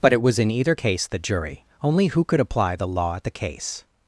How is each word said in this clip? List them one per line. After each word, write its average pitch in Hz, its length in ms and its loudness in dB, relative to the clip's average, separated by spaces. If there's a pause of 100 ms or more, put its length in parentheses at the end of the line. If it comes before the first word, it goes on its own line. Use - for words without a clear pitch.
But 127 120 6
it 117 80 2
was 120 180 4
in 110 120 2
either 131 240 0
case 101 340 -2
the 95 120 -6
jury 82 460 -4 (180)
only 165 240 2
who 165 180 0
could 156 160 0
apply 95 360 0
the 95 100 -4
law 87 300 -2
at - 80 -12
the 113 60 -4
case. - 540 -10 (220)